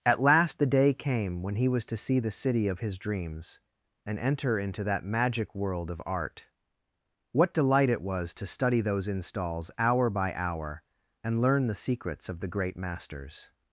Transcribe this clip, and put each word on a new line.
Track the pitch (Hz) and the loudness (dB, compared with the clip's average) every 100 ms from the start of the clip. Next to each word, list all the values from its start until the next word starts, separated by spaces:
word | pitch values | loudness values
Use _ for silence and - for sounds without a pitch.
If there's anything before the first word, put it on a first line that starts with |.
At | 123 104 | 4 4
last | 135 156 170 - | 6 6 4 0
the | 139 | 2
day | 135 139 | 6 4
came | 135 143 123 98 87 | 2 -2 -2 -2 -2
when | 92 101 | -4 0
he | 127 | 0
was | 123 - | 0 -2
to | 110 | -4
see | - 127 | 0 0
the | 110 | 0
city | - 135 117 104 | -2 0 2 0
of | 90 | 0
his | 110 98 | -4 -4
dreams, | 104 101 85 80 - - _ _ _ _ - | -4 -4 -4 -8 -12 -16 _ _ _ _ -8
and | 107 | -2
enter | 123 143 135 107 | 0 0 0 0
into | 101 95 | 0 -2
that | 101 98 | -2 -2
magic | 98 113 123 117 104 98 | -2 0 0 0 -4 -4
world | 98 90 82 | -2 -2 -4
of | 82 | -6
Art. | - 92 76 - - _ _ _ _ _ _ _ _ | -4 -4 -4 -8 -20 _ _ _ _ _ _ _ _
What | 131 180 | 2 4
delight | 160 135 135 135 | 4 4 4 4
it | 117 | 2
was | 92 92 85 | 0 -2 -2
to | - 98 | -4 -6
study | - 127 123 | 0 2 2
those | 107 101 95 | 2 0 0
installs | 95 90 107 87 82 82 - | -2 -4 -4 -4 -4 -6 0
hour | 117 127 120 | 2 4 2
by | 101 95 | 0 -2
hour, | - 90 82 76 76 _ _ _ _ | -2 -4 -4 -6 -8 _ _ _ _
and | 113 117 | -2 2
learn | 127 139 123 | 4 4 2
the | |
secrets | 101 - 123 90 73 - | 0 -2 -2 -2 -6 -6
of | 87 | -6
the | 95 | -4
great | 101 92 90 | -2 -4 -4
masters. | 92 85 - 71 69 - - _ _ | -6 -6 -8 -10 -12 -14 -18 _ _